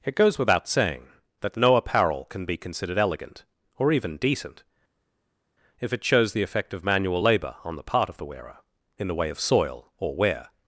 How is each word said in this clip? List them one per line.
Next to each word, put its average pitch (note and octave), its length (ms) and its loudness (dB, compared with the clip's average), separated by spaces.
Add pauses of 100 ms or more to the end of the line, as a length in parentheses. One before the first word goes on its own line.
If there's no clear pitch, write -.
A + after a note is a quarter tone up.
It C#3 120 -6
goes G#3 240 4
without G#2 280 2
saying D#2+ 360 -2 (380)
that - 160 -6
no B2 180 6
apparel F2+ 500 2
can F#2+ 200 -10
be F2 120 -4
considered F2+ 400 -6
elegant, F#2 480 -2 (320)
or C#3 140 0
even G2 260 -2
decent, B2 460 -4 (1160)
if B2 120 -4
it A#2+ 120 -6
shows A#2 280 4
the G#2+ 100 0
effect G2+ 300 -4
of F2 120 -10
manual F#2+ 380 2
labor F#2+ 440 2
on E2 100 -6
the C#2 80 -10
part A#2+ 260 0
of F2+ 100 -16
the E2 60 -10
wearer, B1+ 340 -14 (380)
in F#2+ 120 -6
the F2 60 -2
way D#2+ 160 -2
of D2 120 -8
soil C#2 560 0
or D2 180 -6
wear. F2 340 0 (180)